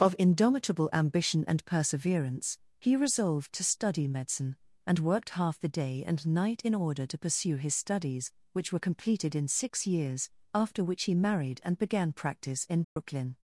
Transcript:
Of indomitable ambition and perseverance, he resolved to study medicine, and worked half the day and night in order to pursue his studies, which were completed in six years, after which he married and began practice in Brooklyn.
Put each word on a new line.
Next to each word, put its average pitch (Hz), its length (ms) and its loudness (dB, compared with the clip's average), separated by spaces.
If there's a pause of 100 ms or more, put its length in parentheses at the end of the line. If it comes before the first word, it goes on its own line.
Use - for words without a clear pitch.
Of 190 160 6
indomitable 185 760 4
ambition 160 540 2
and 160 160 0
perseverance, 151 920 -2 (220)
he 254 160 2
resolved 208 580 0
to - 100 -6
study 165 440 0
medicine, 135 500 -4 (300)
and 180 100 4
worked 165 400 0
half 170 220 0
the 160 100 -4
day 135 340 -4
and 151 220 -2
night 185 380 0
in 226 100 0
order 151 320 -2
to 143 140 -10
pursue 160 380 -2
his 143 180 -2
studies, 143 560 -4 (220)
which 185 200 -4
were 170 80 0
completed 175 540 0
in 147 120 0
six - 380 -2
years, 147 460 0 (240)
after 214 280 0
which 180 200 -2
he 190 100 2
married 175 500 0
and 175 140 0
began 180 360 0
practice - 520 -4
in 170 160 2
Brooklyn. 131 540 -6 (200)